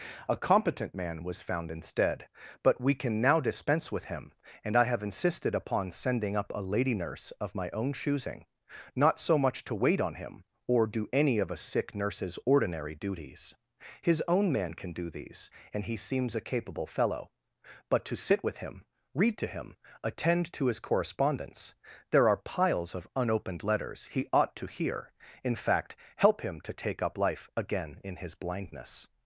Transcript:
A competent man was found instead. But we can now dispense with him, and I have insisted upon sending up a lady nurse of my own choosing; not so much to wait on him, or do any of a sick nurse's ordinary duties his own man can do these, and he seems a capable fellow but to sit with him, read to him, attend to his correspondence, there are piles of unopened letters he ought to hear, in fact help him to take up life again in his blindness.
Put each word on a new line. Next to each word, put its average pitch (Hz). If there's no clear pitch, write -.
A 120
competent 185
man 85
was 87
found 85
instead. 82
But 127
we 135
can 113
now 143
dispense 147
with 95
him, 73
and 107
I 120
have 117
insisted 110
upon 95
sending 107
up 101
a 104
lady 110
nurse 90
of 104
my 92
own 120
choosing; 139
not 143
so 160
much 135
to 120
wait 131
on 90
him, 58
or 120
do 107
any 135
of 92
a 85
sick -
nurse's 101
ordinary 90
duties 82
his 165
own 190
man 92
can 87
do 85
these, -
and 104
he 113
seems 123
a 113
capable 87
fellow 104
but 120
to -
sit -
with 110
him, 90
read 131
to -
him, 58
attend 170
to 139
his 120
correspondence, 110
there 135
are 104
piles 110
of 87
unopened 110
letters 98
he -
ought 143
to -
hear, -
in 120
fact -
help 208
him 87
to -
take 98
up 85
life 95
again 87
in 95
his 85
blindness. 87